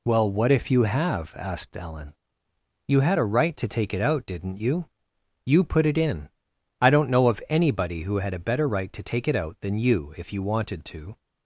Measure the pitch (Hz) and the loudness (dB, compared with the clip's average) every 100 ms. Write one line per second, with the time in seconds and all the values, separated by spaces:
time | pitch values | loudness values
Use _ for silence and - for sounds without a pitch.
0 | - 113 107 98 120 131 - 127 107 123 | 2 2 2 2 2 2 4 2 2 0
1 | 175 101 80 - 92 87 - - 85 78 | -2 -4 -6 -10 -8 -8 -10 -12 -10 -10
2 | 76 _ _ _ _ _ _ _ - 139 | -14 _ _ _ _ _ _ _ 0 2
3 | 143 185 107 117 165 156 113 - 104 92 | 2 2 2 2 0 -2 -4 -2 -2 0
4 | 117 156 - 87 92 98 110 165 - _ | 0 -2 -4 -8 -6 -4 -2 -2 -6 _
5 | _ _ _ _ - 160 - 160 156 147 | _ _ _ _ 2 2 4 2 2 0
6 | 160 85 76 _ _ _ _ _ 127 147 | -2 -4 -10 _ _ _ _ _ 6 6
7 | 131 127 127 107 - 160 170 95 87 85 | 4 4 4 2 0 2 2 0 -4 -4
8 | 82 101 98 90 98 127 147 101 95 - | -2 -2 -2 -4 -4 -2 0 -2 -4 -10
9 | - 120 139 127 80 - 101 104 123 101 | -4 -4 0 -2 -4 -6 -4 0 2 2
10 | 73 78 85 98 98 110 107 87 - 80 | 0 -12 -8 -6 -2 -2 -4 -8 -10 -14
11 | 82 117 _ _ | -14 -16 _ _